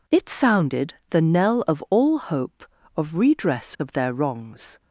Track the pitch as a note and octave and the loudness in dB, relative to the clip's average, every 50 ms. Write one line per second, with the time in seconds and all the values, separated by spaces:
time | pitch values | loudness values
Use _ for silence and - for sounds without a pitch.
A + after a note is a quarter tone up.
0 | _ _ - F#4 - - - - - A#3+ G#3+ G3 E3 C3+ C3 B2 C#3 F3 - _ | _ _ 0 0 0 -2 -4 0 2 4 4 4 2 0 0 -2 -4 -4 -8 _
1 | _ _ - E3 E3 D#3+ E3+ F3+ F#3 G#3+ A#3 A#3+ - - D#3 D3+ - _ - A3+ | _ _ 2 2 4 4 4 4 4 2 2 0 0 -2 -2 -2 -2 _ 2 2
2 | C4+ D4+ D#4+ C#4+ - - E3 C3+ B2+ - _ _ - _ _ _ _ _ _ - | 4 2 0 -2 -4 -4 -4 -4 -4 -6 _ _ -20 _ _ _ _ _ _ -6
3 | D#3 D3+ D#3+ E3+ A3+ C#4 D4+ - - F3+ C3 A#2 - - - - D3 B2+ - C#3+ | -6 -4 -2 0 2 2 2 2 0 -2 -2 -2 -6 -14 -8 -8 -8 -6 -4 -4
4 | B2+ B2+ B2 B2+ D3 C#3 A#2+ A#2 A2+ A2+ A2 - - - - _ _ _ | -2 -2 -2 -2 -4 -4 -4 -8 -14 -16 -14 -14 -12 -14 -14 _ _ _